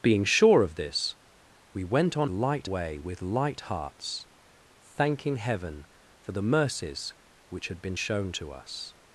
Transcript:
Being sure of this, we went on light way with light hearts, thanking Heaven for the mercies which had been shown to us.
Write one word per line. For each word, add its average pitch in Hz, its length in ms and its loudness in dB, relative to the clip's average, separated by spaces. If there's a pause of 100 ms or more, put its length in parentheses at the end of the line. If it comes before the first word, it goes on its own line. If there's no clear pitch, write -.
Being 107 220 6
sure 185 400 8
of 82 120 -2
this, - 400 -4 (580)
we 95 100 -6
went 143 340 2
on 151 120 2
light 120 400 0
way 87 340 -4
with 87 240 -8
light 123 400 -2
hearts, - 640 -8 (580)
thanking 143 520 0
Heaven 90 500 -4 (340)
for - 120 -10
the 98 100 -4
mercies 117 720 0 (360)
which 90 180 -8
had 85 120 -8
been 92 160 -6
shown 98 380 -2
to 82 180 -8
us. - 440 -12 (200)